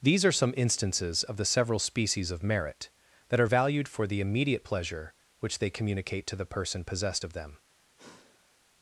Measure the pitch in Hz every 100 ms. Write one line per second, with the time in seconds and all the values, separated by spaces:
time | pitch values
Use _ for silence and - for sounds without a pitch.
0 | 131 185 185 - 123 131 120 - 101 -
1 | 87 85 - 107 98 - 117 107 - -
2 | 107 - 87 87 101 107 76 - - _
3 | _ _ _ 123 113 123 139 147 135 -
4 | 104 101 98 113 143 117 - 98 85 82
5 | 78 _ _ _ 110 - 104 - 110 98
6 | - 95 - 95 92 101 90 92 85 92
7 | 98 - 85 82 78 78 _ _ _ _
8 | - - - _ _ _ _ _